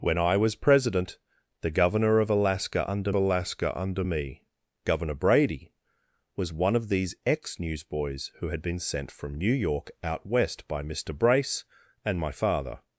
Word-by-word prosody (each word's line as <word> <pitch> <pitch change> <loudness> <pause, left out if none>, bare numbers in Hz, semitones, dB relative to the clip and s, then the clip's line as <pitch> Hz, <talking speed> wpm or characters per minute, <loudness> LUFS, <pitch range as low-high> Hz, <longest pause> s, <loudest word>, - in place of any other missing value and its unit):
When 80 - +1
I 85 +2 +3
was 110 +2 +3
President, 120 -11 +3 0.4
the 85 - -1
Governor 110 +7 +4
of 110 0 +1
Alaska 100 -2 +1
under 100 0 -2
Alaska 95 -3 0
under 95 0 -2
me, 75 -7 -4 0.4
Governor 80 -3 0
Brady, 70 - +3 0.6
was 90 -3 -3
one 90 +6 +1
of 115 -2 +1
these 95 -3 0
ex - - 0
newsboys 75 -4 -5
who - - -4
had 85 - -4
been 85 +1 -4
sent 70 -6 -2
from 70 0 -9
New 100 - +1
York 75 - -2
out - - -5
West - - 0
by 75 -1 -4
Mister 80 +1 -5
Brace 125 - +3 0.4
and 105 -4 -1
my 80 -3 -3
father. - - -2
90 Hz, 160 wpm, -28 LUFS, 80-105 Hz, 0.6 s, Governor